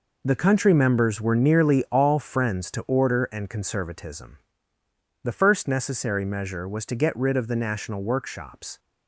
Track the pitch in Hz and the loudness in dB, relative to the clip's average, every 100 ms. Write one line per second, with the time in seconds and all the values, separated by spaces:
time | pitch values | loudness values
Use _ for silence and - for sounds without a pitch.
0 | _ _ 131 135 185 208 208 160 131 120 | _ _ -2 2 4 4 6 6 6 4
1 | 113 107 110 113 139 160 156 135 - 127 | 2 2 0 2 4 4 4 2 2 2
2 | 143 151 - 131 123 92 - - - 131 | 2 0 -2 -2 -2 -2 -6 -8 -2 0
3 | 131 123 127 107 101 110 98 104 85 85 | 2 2 -2 -6 -6 -6 -4 -6 -6 -8
4 | 82 73 58 65 _ _ _ _ _ _ | -12 -14 -16 -20 _ _ _ _ _ _
5 | _ _ 123 - 196 202 - 131 - 131 | _ _ -8 2 2 4 0 -4 -4 -6
6 | 120 101 98 101 95 92 92 107 - 117 | -2 -2 -2 -4 -4 -6 -6 -8 -6 -2
7 | 143 - 135 131 113 117 113 107 - 101 | -2 0 -2 0 -2 -2 -2 -6 -6 -6
8 | 101 131 - - 69 - - - _ _ | -2 -4 -4 -14 -14 -16 -18 -18 _ _